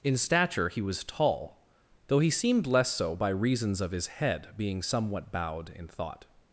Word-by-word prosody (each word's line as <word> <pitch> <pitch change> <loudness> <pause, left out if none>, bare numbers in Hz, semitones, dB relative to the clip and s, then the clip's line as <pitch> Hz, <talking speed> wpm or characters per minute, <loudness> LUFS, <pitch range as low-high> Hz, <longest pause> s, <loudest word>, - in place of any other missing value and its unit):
In 135 -2 +2
stature 175 +8 +3
he 115 - -5
was 95 -3 -3
tall, - - -1 0.4
though 140 +1 +5
he 165 +2 +5
seemed 240 - +3
less 130 0 +4
so 85 -10 -1
by 100 +4 -1
reasons 105 0 0
of 95 - -3
his 90 -2 -2
head 105 - -3
being 100 -3 -3
somewhat 110 -2 -2
bowed 80 0 -5
in 85 -2 -14
thought. - - -10
110 Hz, 185 wpm, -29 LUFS, 95-130 Hz, 0.4 s, though